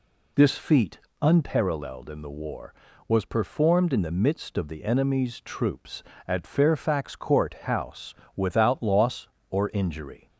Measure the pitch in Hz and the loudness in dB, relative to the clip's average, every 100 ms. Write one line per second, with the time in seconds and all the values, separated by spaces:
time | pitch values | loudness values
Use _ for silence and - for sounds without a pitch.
0 | _ _ _ - 143 - - 143 104 - | _ _ _ 4 4 4 2 2 2 -6
1 | _ _ 151 170 - 131 98 80 71 65 | _ _ 4 4 4 0 0 -2 -6 -10
2 | - 76 73 73 76 65 58 _ - - | -12 -10 -10 -8 -8 -10 -14 _ -20 -20
3 | - 110 - 113 101 - 156 175 180 127 | 0 0 2 -4 -4 0 2 4 2 0
4 | 82 87 120 - - 98 73 78 104 127 | 0 2 2 0 -6 -6 -4 -6 -2 0
5 | 139 135 127 - - - 113 71 - - | 0 0 -2 -6 -14 -4 -4 -4 -14 -18
6 | - - - 92 - - 147 156 - 143 | -18 -18 -6 -6 -4 2 2 2 -2 -4
7 | - - - 139 87 - - 113 64 - | -6 -14 0 0 0 -4 -4 -4 -4 -12
8 | - - - - 95 113 110 131 110 98 | -18 -20 -16 -4 -2 2 2 0 2 2
9 | 123 - - _ _ 98 101 101 92 78 | 2 -2 -16 _ _ -4 -2 -2 -2 -4
10 | 71 65 _ | -12 -14 _